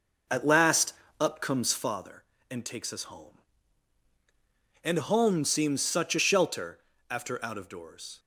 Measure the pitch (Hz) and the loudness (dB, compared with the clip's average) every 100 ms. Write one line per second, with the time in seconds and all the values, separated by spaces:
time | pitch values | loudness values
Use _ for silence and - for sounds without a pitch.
0 | _ _ _ 127 143 156 165 151 - - | _ _ _ 0 6 8 8 4 0 -6
1 | _ _ 156 - - 131 113 - 127 101 | _ _ -4 -2 -2 0 0 -2 -4 -6
2 | 87 - _ _ _ 123 113 117 - 104 | -10 -20 _ _ _ -10 -10 -10 -8 -10
3 | - - - _ _ _ _ _ _ _ | -12 -16 -20 _ _ _ _ _ _ _
4 | _ _ _ _ _ _ _ _ 151 170 | _ _ _ _ _ _ _ _ -2 -2
5 | 135 214 226 175 143 - 151 135 - 180 | 2 2 4 2 0 0 0 0 0 -2
6 | 165 165 - 196 170 - 85 - _ _ | 0 0 2 4 2 -2 -10 -14 _ _
7 | _ 120 - 123 113 104 90 92 82 87 | _ -8 -6 -6 -6 -8 -10 -14 -16 -16
8 | - - | -18 -16